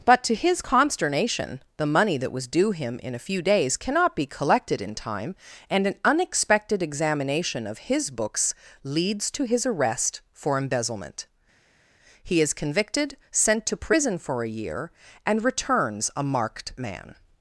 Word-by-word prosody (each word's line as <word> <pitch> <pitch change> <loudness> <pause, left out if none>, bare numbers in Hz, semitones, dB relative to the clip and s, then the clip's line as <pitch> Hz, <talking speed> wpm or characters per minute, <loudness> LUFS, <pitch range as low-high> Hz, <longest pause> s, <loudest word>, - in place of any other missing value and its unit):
But 250 +1 +7
to 230 - +3
his 345 +7 +2
consternation 230 - +1 0.2
the 155 - -1
money 160 +3 +4
that 130 - -4
was 130 0 -6
due 180 - +3
him 125 - -6
in 125 0 -9
a 120 - -10
few 190 -2 -3
days 190 -10 +3
cannot 335 +6 +2
be - - -2
collected - - +1
in - - -8
time - - -7 0.4
and 195 0 +3
an 195 - -2
unexpected 215 - +3
examination 145 -3 -1
of 105 +2 -9
his 280 - -1
books 110 -3 0 0.3
leads 175 +10 -1
to 285 - -2
his 245 +1 +1
arrest 250 - 0
for 140 -3 -2
embezzlement. 120 -5 -4 1.0
He 170 -3 +2
is 150 -1 +4
convicted, 215 - -1
sent 215 0 +4
to 210 - 0
prison 255 - +2
for 130 -7 -4
a 115 - -4
year, 110 +9 -7 0.3
and 215 +1 +1
returns 245 - +1
a 145 - -3
marked 125 -5 -3
man. - - -10
175 Hz, 160 wpm, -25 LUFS, -, 1.0 s, But